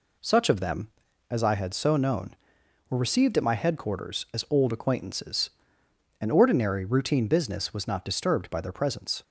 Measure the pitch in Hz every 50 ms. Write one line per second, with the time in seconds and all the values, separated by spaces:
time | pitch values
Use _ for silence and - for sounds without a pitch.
0 | _ _ _ _ - - - 233 233 - - 92 92 87 76 82 110 - _ _
1 | _ _ _ _ _ _ 120 113 113 107 107 98 98 92 - - - 147 156 147
2 | 131 135 123 95 - - - _ _ _ _ _ _ _ _ _ _ _ 131 123
3 | 127 - - 247 262 262 202 156 127 120 117 107 - 170 165 - - 107 98 90
4 | - - - - - _ - 120 - _ 147 143 135 123 147 - - 135 131 -
5 | - 160 - - - - - - - - _ _ _ _ _ _ _ _ _ _
6 | _ _ _ _ 113 107 131 175 240 247 208 131 110 101 95 98 95 98 120 135
7 | 135 - 151 131 113 101 156 175 156 110 98 98 - - - 104 - - 104 92
8 | - 98 95 - - 185 165 107 87 - - 82 85 95 - - 143 143 - 110
9 | - - - - - _